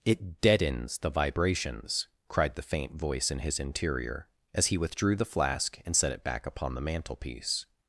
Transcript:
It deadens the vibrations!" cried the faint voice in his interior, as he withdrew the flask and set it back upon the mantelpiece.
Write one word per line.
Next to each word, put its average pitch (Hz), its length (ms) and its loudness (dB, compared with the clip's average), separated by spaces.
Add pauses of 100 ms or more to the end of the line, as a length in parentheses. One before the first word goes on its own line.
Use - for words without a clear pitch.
It 95 380 0
deadens 73 560 4
the 82 120 -2
vibrations!" 76 960 0 (200)
cried - 280 2
the 73 60 -8
faint 71 320 -4
voice 73 360 -2
in 67 100 -2
his 71 200 -2
interior, 69 680 -2 (260)
as - 140 4
he 98 100 2
withdrew 101 380 2
the 107 100 0
flask 67 600 0
and 82 100 -4
set 71 160 4
it - 120 -8
back 60 220 -2
upon 67 300 -4
the 64 80 -4
mantelpiece. - 840 -4 (240)